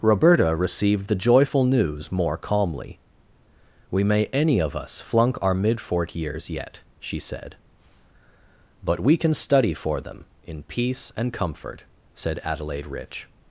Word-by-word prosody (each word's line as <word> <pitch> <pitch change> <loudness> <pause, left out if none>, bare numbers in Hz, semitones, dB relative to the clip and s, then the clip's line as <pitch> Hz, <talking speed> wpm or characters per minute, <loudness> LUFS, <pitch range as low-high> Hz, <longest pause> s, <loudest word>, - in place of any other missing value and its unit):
Roberta 110 - +5
received 100 +3 +1
the 105 - +1
joyful 130 +7 +4
news 105 - 0
more 90 -3 -1
calmly. 100 -8 -3 0.9
"We 95 +2 +1
may 105 +1 +3
any 140 -3 +2
of 80 -4 -2
us - - -5
flunk 115 +2 +2
our 95 -1 +2
mid 105 +5 +1
fort 85 -6 -3
years 80 -2 -5
yet," - - -8 0.2
she - - -6
said. - - -7 1.3
"But - - -1
we 150 +7 +5
can 160 -1 +2
study 135 -5 +4
for - - -4
them - - -14 0.2
in 80 -2 -11
peace 120 - -3
and 120 +3 -2
comfort," 90 -9 -7 0.3
said - - -4
Adelaide 75 -1 -5
Rich. 70 - -10
105 Hz, 145 wpm, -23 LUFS, 85-125 Hz, 1.3 s, Roberta